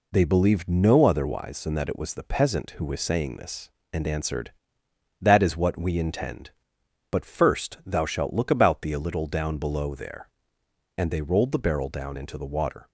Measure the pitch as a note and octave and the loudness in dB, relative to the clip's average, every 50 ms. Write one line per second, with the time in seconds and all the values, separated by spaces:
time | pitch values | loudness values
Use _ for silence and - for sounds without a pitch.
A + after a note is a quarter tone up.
0 | _ _ - G2 F2 C#2+ F#2 F#2 F#2 G2+ G#2+ F2+ E2 - F2 F2+ F#2+ G#2+ B2 D3+ | _ _ 2 2 4 4 4 4 6 4 2 2 0 0 2 4 6 8 8 8
1 | D3+ G#2+ D#2 D2 C#2 C#2+ - - - - C#2 - - D#2+ D#2 D2+ D2 - - - | 6 6 4 2 0 -2 -4 -6 -8 -10 -12 -8 -6 -4 -2 -2 -2 -4 -4 -6
2 | D#2+ - - - - _ - - C#3 C#3 G#2+ D2 - - - - E2 C#2 C#2+ - | -8 -8 -8 -12 -8 _ 0 0 0 2 0 -4 -6 -6 -8 -8 -6 -6 -4 -6
3 | - - F2+ E2+ D2+ C2+ A#1 - - - - - - _ _ _ _ _ - E2+ | -2 -2 -2 -2 -2 -4 -6 -10 -12 -14 -14 -14 -16 _ _ _ _ _ -6 -4
4 | D2+ D#2 D2+ D2+ D2 - - B1 A#1 - _ _ _ _ _ _ _ _ _ _ | -2 -2 -4 -4 -4 -4 -6 -6 -6 -8 _ _ _ _ _ _ _ _ _ _
5 | _ _ _ _ F#2 G#2 G2+ G2+ G2 F2 D#2+ E2+ F2 F2 - - E2 F#2 E2+ E2+ | _ _ _ _ 6 6 6 8 6 4 2 2 0 0 0 -2 -4 -2 0 0
6 | E2 D#2+ - - - B1+ A1+ - - - _ _ _ _ _ _ _ _ _ _ | -2 -2 -4 -4 -8 -8 -10 -12 -16 -20 _ _ _ _ _ _ _ _ _ _
7 | _ _ - F2+ - - - - E3+ C#3+ - - - - - - _ G#2 - E2 | _ _ -4 -4 -4 -6 2 4 4 4 4 2 -6 -12 -14 -16 _ -2 0 0
8 | D#2+ - - - D#2+ - - G#2 B2+ - D3+ A#2+ A2+ F2+ D#2+ - - D#2 D2 C#2+ | 0 0 -2 -2 -4 -2 -2 -4 0 0 2 4 4 4 4 0 -4 -4 -4 -2
9 | D2+ E2+ - E2+ D#2+ D#2 D#2+ D#2+ D#2 D#2 D#2 C#2+ D2 D2 D2 D2 D2 D2 C#2+ C2+ | -4 -4 -4 -4 -4 -2 -4 -2 -2 -2 -4 -2 -4 -2 -2 -2 -4 -4 -6 -8
10 | - G1+ G1+ - - _ _ _ _ _ _ _ _ _ _ _ _ _ _ - | -12 -12 -12 -14 -16 _ _ _ _ _ _ _ _ _ _ _ _ _ _ -4
11 | F2 E2 E2+ D#2 D2+ C#2 F2 G2+ B2 C3+ D3 C#3+ A#2 E2+ D#2 C#2+ C2+ C2+ - C#2+ | -2 -2 -2 -2 -2 2 2 2 2 2 -2 -2 0 0 -2 0 -4 -4 -6 -8
12 | C2+ C#2 C#2 C2+ C#2 - - C#2 C#2 C#2 C#2+ D2+ D2+ C2 - - - _ | -8 -8 -8 -10 -10 -10 -10 -10 -10 -6 -4 -2 -2 -4 -6 -10 -20 _